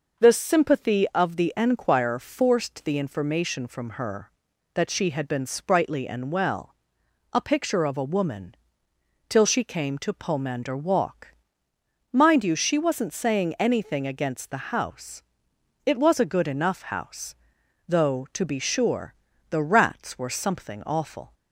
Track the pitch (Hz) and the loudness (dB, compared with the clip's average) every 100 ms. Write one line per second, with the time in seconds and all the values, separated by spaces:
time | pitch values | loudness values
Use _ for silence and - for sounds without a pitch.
0 | _ _ 233 226 - 320 285 285 - 202 | _ _ 6 6 2 2 4 2 4 2
1 | 196 - 180 170 175 - 233 247 - 135 | 2 2 0 0 -2 0 -2 0 2 2
2 | 120 123 - - 254 240 - - - 143 | 2 -2 -8 0 2 2 -2 -8 -4 -4
3 | 139 - 147 160 170 - 120 - 120 104 | -4 -4 -2 -2 -4 -6 -8 -10 -10 -8
4 | 117 101 104 _ _ _ _ - 165 - | -8 -8 -14 _ _ _ _ -4 -2 0
5 | 185 143 147 143 131 - - 180 - 147 | -2 -2 -4 -4 -4 -8 2 2 2 -4
6 | 127 120 131 180 175 104 - _ _ _ | -6 -6 -6 -2 -2 -4 -8 _ _ _
7 | _ _ _ 247 - 302 - 196 151 135 | _ _ _ -4 0 -2 0 0 0 -2
8 | 135 190 180 101 92 _ _ _ _ _ | -2 -2 -2 -4 -12 _ _ _ _ _
9 | _ _ _ 226 208 - 233 175 139 139 | _ _ _ 4 4 2 -2 -4 -4 -4
10 | - - - 147 135 123 120 135 160 185 | -6 -8 -4 -2 -2 -6 -6 -6 0 0
11 | 110 - - _ _ _ _ _ _ _ | 0 -8 -20 _ _ _ _ _ _ _
12 | _ 247 311 311 202 160 - 294 330 - | _ 4 6 6 2 0 0 0 0 -2
13 | 196 - 240 214 170 - 233 240 - 143 | -6 -2 0 0 0 0 2 2 0 -4
14 | 135 135 139 127 - 135 - 226 92 - | -4 -4 -4 -4 -10 -10 -4 -4 -4 -8
15 | - - _ _ _ _ _ _ - 247 | -18 -18 _ _ _ _ _ _ -2 4
16 | 302 311 175 185 151 139 175 185 - 95 | 4 4 2 0 0 0 -2 -2 -6 -8
17 | - - - - _ _ _ _ - 170 | -8 -14 -16 -18 _ _ _ _ -2 2
18 | 147 131 131 - 160 139 - - 226 113 | 2 0 -6 -6 -4 -4 -2 0 0 0
19 | 85 _ _ _ _ 156 151 220 139 - | -6 _ _ _ _ -2 4 4 4 -2
20 | - - 123 - 202 175 - 104 - 156 | -16 -8 -8 -4 -4 -4 -8 -12 -4 -4
21 | 151 - - _ _ | -4 -12 -18 _ _